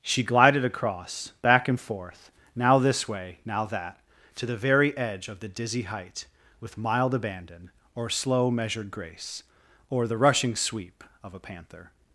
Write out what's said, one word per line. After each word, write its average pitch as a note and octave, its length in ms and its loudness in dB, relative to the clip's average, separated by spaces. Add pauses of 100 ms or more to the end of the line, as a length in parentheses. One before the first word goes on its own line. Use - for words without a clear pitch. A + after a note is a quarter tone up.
She - 220 -2
glided B2+ 420 6
across, - 640 -6 (100)
back B2 260 6
and B2+ 120 0
forth, - 520 -10 (260)
now B2 220 6
this C3 300 2
way, F#2 360 -8
now G#2+ 220 -4
that, F#2 320 -8 (380)
to - 100 -6
the A#2+ 100 -4
very C3+ 420 2
edge G#2+ 320 -6
of G#2 120 -14
the A2 80 -10
dizzy A2+ 340 -6
height, G2+ 440 -10 (340)
with - 180 -14
mild A#2+ 360 0
abandon, F#2 560 -8 (260)
or A#2 120 -6
slow, B2+ 420 0
measured A2 400 -4
grace, - 520 -12 (480)
or B2 160 0
the A2 120 -2
rushing B2+ 360 4
sweep G2+ 480 -6 (220)
of G2 100 -12
a F#2+ 60 -14
panther. F2 520 -16 (240)